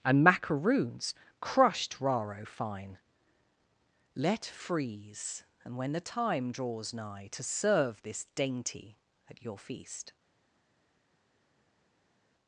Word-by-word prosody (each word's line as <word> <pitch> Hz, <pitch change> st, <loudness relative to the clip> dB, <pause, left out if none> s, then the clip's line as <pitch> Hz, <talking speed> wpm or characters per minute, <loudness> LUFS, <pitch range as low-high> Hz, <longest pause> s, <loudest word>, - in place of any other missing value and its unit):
And 135 Hz, +3 st, +7 dB
macaroons 180 Hz, -, +5 dB, 0.3 s
crushed 260 Hz, -, +4 dB
raro 110 Hz, -6 st, 0 dB
fine. 100 Hz, -4 st, -8 dB, 1.2 s
Let 180 Hz, +11 st, +1 dB
freeze; 105 Hz, -, -5 dB, 0.2 s
and 125 Hz, -, -10 dB
when 130 Hz, +2 st, -3 dB
the 165 Hz, +3 st, -2 dB
time 195 Hz, -, -1 dB
draws 115 Hz, -4 st, -5 dB
nigh 105 Hz, -4 st, -10 dB
To -, -, -7 dB
serve 140 Hz, -, +2 dB
this 110 Hz, 0 st, -7 dB
dainty 125 Hz, -7 st, -3 dB, 0.3 s
at -, -, -20 dB
your -, -, -9 dB
feast. -, -, -11 dB
125 Hz, 95 wpm, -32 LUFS, 105-155 Hz, 1.2 s, And